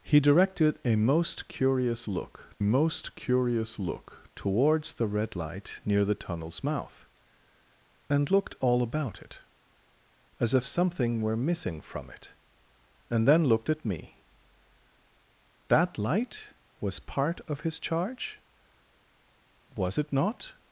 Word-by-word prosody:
He 150 - +6
directed 155 +2 +4
a 115 -3 +3
most 140 +11 +2
curious 125 -4 0
look 95 -3 -7
most 130 +11 +1
curious 120 -4 0
look 90 -3 -7
towards 145 +11 +2
the 115 - -1
red 105 +1 -2
light 90 +4 -7
near 100 -1 +3
the 105 +1 +1
tunnel's 80 -3 -7
mouth, - - -4 1.0
and 145 +1 +2
looked 195 0 +2
all 125 -1 +3
about 120 -3 -3
it, - - -15 1.0
as 120 +1 +1
if 130 -1 +3
something 140 -10 +1
were 110 0 0
missing 115 - -1
from - - -10
it, - - -15 0.8
and 115 0 +2
then 155 +3 +7
looked 115 0 +2
at 155 -2 -1
me. 95 -8 -6 1.4
That 175 +2 +3
light 230 - -2 0.3
was - - 0
part 145 +5 -2
of 150 -1 -4
his 160 0 -2
charge? 180 +11 -3 1.3
Was 90 0 -1
it 150 -1 -1
not? 210 - -1
130 Hz, 125 wpm, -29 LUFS, 110-155 Hz, 1.4 s, then